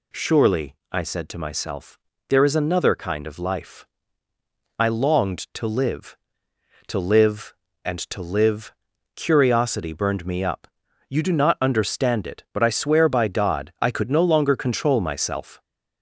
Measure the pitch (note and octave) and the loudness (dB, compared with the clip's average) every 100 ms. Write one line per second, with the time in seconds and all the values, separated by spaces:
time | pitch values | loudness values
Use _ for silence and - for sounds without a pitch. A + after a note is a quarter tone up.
0 | _ - - D#3 A#2+ F2 C#2+ _ _ F#2 | _ -10 2 4 6 4 -4 _ _ -6
1 | E2 F2+ D#2+ F2 D2+ D2+ D#2+ C#2+ - _ | -4 -6 -8 -8 -6 -6 -8 -10 -12 _
2 | _ _ _ C3+ C#3+ D3+ D3 F3+ C3+ F#2 | _ _ _ 2 4 2 0 2 2 0
3 | F#2+ D2+ D2 D2+ F2+ F#2 - - - _ | -4 -6 -8 -6 -4 -4 -8 -20 -20 _
4 | _ _ _ _ _ _ _ - A2+ A2+ | _ _ _ _ _ _ _ -2 -2 0
5 | C#3 D3+ G2 F2+ - - A2+ A2 C3 D2+ | 2 2 2 -4 -10 -8 -4 -2 -2 -4
6 | - - _ _ _ _ _ _ - G2+ | -12 -20 _ _ _ _ _ _ -6 -4
7 | F2+ A2 A2 G#2 - _ _ _ F#2 F2+ | 2 4 4 0 -14 _ _ _ -8 -8
8 | - - E2+ F#2 A2 G#2+ - _ _ _ | -8 -10 -4 2 2 0 -10 _ _ _
9 | _ - - D3+ C3 A#2 A#2+ G#2+ D#2+ D#2+ | _ -12 0 4 4 2 0 -4 -6 -2
10 | G2+ G2 F2 F2+ F#2 - - _ _ _ | -2 -2 -4 -2 -2 -4 -12 _ _ _
11 | _ C#3 D#3+ D#3+ D3 - C3+ A2+ - - | _ -4 0 2 2 2 0 2 0 0
12 | B2+ A#2 D2+ C#2+ _ - A#2 - C#3+ D#3 | 0 0 -4 -12 _ 0 0 0 0 2
13 | D#3+ B2 A2 G2 G2+ D2 C#2 _ B2 - | 4 2 0 0 0 -2 -6 _ -4 -2
14 | A2 D3 F3+ D#3 C#3 C3+ B2+ A2+ D3+ B2+ | -2 0 2 2 2 0 -2 0 0 2
15 | E2+ D2 - C#2 - - _ _ _ _ | 0 -4 -6 -6 -10 -20 _ _ _ _